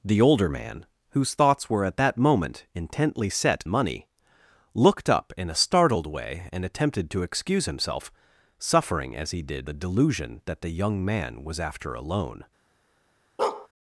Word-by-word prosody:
The 105 +1 +3
Older 125 - +7
Man, 70 - -9 0.2
whose 135 -2 0
thoughts 140 -1 +4
were 105 -4 +1
at 95 - -4
that 135 -3 +3
moment 145 +3 +2
intently 105 - -2
set - - +2
money, - - -1 0.7
looked - - +5
up - - +2
in 90 -2 -5
a 80 - +4
startled 170 - +4
way 85 +3 -8
and 90 +1 -5
attempted 100 - -2
to 95 - -2
excuse 185 - -1
himself, 70 - -4 0.5
suffering 65 -2 +1
as 80 +1 -5
he 85 -3 -6
did 70 0 -8
the 75 - -8
delusion 90 - 0
that - - -8
the 85 - -6
Young 100 +3 -2
Man 105 -9 -3
was 80 0 -7
after - - -6
a - - -9
loan. - - -5
95 Hz, 160 wpm, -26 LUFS, 80-135 Hz, 0.7 s, Older